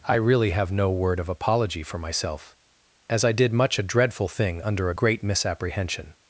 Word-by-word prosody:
"I - - +2
really 115 -2 +4
have 100 -3 -1
no 100 -1 +1
word 95 -1 0
of 90 - -6
apology 95 -2 -1
for 80 - -9
myself, 80 -2 -5 0.5
as 115 -2 +2
I 120 -2 +4
did 120 +1 +3
much 130 +3 +3
a - - -1
dreadful 110 +1 +1
thing 90 -4 -3
under 100 -4 -2
a 90 - -1
great 110 +5 +1
misapprehension. 95 -2 -3
100 Hz, 190 wpm, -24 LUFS, 90-115 Hz, 0.5 s, really